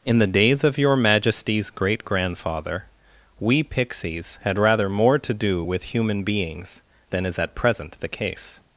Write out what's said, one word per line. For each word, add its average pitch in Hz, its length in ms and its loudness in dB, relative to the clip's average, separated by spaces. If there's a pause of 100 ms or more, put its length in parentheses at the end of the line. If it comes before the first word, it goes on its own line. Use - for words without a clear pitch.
"In 120 140 2
the 110 100 6
days 107 360 4
of 143 140 2
Your 139 180 4
Majesty's 107 720 2
great 101 340 -2
grandfather 87 840 -4 (540)
we 127 240 2
pixies 85 760 -6
had 98 180 0
rather 107 300 4
more 110 280 4
to 131 160 -4
do 101 300 0
with 90 240 -2
human 107 400 -2
beings 90 580 -4 (280)
than 92 160 -2
is 92 140 -4
at 85 160 -4
present 101 440 -2
the - 80 -6
case. - 520 -8 (180)